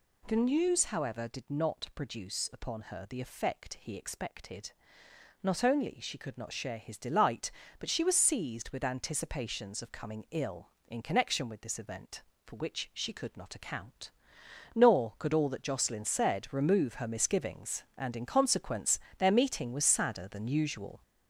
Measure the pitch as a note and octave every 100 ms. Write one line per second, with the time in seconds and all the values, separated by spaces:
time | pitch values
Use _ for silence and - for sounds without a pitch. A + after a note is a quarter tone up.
0 | _ _ - A3 B3 D4 F4+ F4 - G3
1 | C3 A2 A#2 C3+ - C#3+ D#3+ - - -
2 | C#3+ A#2 F#2 - - - - A2 G#2+ F2+
3 | G2 B2 B2+ - G#3+ - - - - G3
4 | - - - - - F#2 - _ _ -
5 | - - - _ F#3+ F3 B3 D4 A3+ -
6 | - - C#3+ B2+ A2+ - C3+ A2+ - A2
7 | A#2+ F3 F3 A#2 - - - - - -
8 | E4+ F4+ - C#4 C#3+ A2+ - C3 C3 B2+
9 | - D3+ - D#3 A#2 - G2+ G2+ A#2 -
10 | - G#3+ - E3 A#2+ F2+ - _ _ A#2
11 | - D#3+ - - B2 G#2+ - - G#2 F#2+
12 | G2+ - - _ - A2 D#3+ - - -
13 | - - A#2 - F2 - - B2+ G#2 _
14 | - _ _ - - - - A3+ A#3+ D#3+
15 | A2+ - D3+ D#3 C#3+ B2+ - C3+ - G#2+
16 | G#2+ - A3 G2 - C#3 D3 G3 B2+ -
17 | A2+ A2+ - F#3+ F#2 - - - - -
18 | C3 A#2+ A#2+ C4+ C4+ F3+ - A2 - -
19 | - - F#3+ G#3+ C4+ - A#2+ C3 - -
20 | D#3 G#2 F#2+ G2+ A2+ D3 D3+ - G2 -
21 | _ _